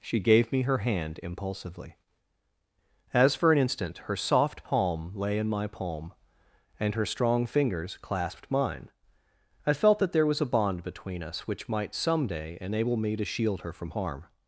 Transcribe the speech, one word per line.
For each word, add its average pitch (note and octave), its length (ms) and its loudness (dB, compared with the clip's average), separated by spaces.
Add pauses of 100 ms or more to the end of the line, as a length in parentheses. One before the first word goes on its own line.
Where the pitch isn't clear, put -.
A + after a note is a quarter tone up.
She - 180 -2
gave A2 320 6
me C3 120 2
her C3 160 0
hand F2 420 -2
impulsively. F2 720 -8 (1160)
As C3+ 220 6
for E3 160 4
an D#3 60 6
instant A2 420 0
her - 160 -4
soft - 480 0
palm F2+ 520 -2
lay G#2 220 -2
in G#2+ 100 0
my G#2 200 -2
palm E2 460 -6 (680)
and G#2 160 0
her A2 100 0
strong A#2+ 400 0
fingers G#2 520 0
clasped - 520 -4
mine, A#2+ 400 -2 (760)
I D3 80 2
felt G#3+ 260 6
that F#3 120 2
there D#3 140 4
was D3+ 160 0
a D3 40 2
bond G#2 360 0
between F2+ 400 -8
us - 260 -8
which - 220 -6
might G#2+ 240 -4
some D#3+ 320 0
day D#2+ 340 -6
enable A2 380 0
me A2 180 0
to G#2+ 80 -4
shield G#2 380 -2
her E2+ 100 -6
from E2 200 -8
harm. D#2+ 360 -4 (220)